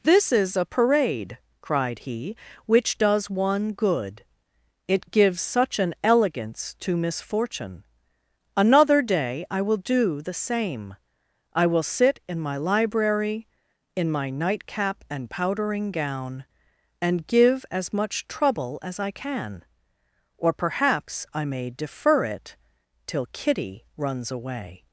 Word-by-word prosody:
"This 375 +3 +6
is 195 -5 +2
a 180 - +2
parade," 240 - +1 0.2
cried 130 -6 -1
he, 130 - -7 0.3
"which 230 +1 +4
does 210 -1 +2
one 195 +2 -1
good; 170 - -1 0.6
it 190 0 0
gives 195 -5 +5
such 250 +5 +1
an 185 -5 0
elegance 185 - +2
to 180 - -2
misfortune! 170 - -4 0.7
Another 290 +8 +7
day 165 - -1
I 190 0 -1
will 215 +2 +1
do 195 - +1
the 180 +4 -7
same; 170 - -3 0.6
I 170 +1 +4
will 170 -1 +2
sit 255 - +3
in 175 -2 -4
my 145 -3 -4
library, 210 +5 0 0.5
in 170 -3 0
my 145 -3 -2
nightcap 195 +6 -3
and 135 -5 -7
powdering 205 - -2
gown, 135 -5 -5 0.6
and 175 -2 0
give 245 +2 +5
as 185 +1 -4
much 205 0 -2
trouble 265 - 0
as 185 +2 -7
I 200 0 -2
can, 195 - -7 0.7
or 165 0 +2
perhaps 255 - 0
I 155 0 -3
may 130 -4 -5
defer 155 - +2
it - - -7 0.5
till - - -3
Kitty 100 - -3
runs 135 -4 -4
away." 120 -8 -9
185 Hz, 130 wpm, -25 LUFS, 140-220 Hz, 0.7 s, Another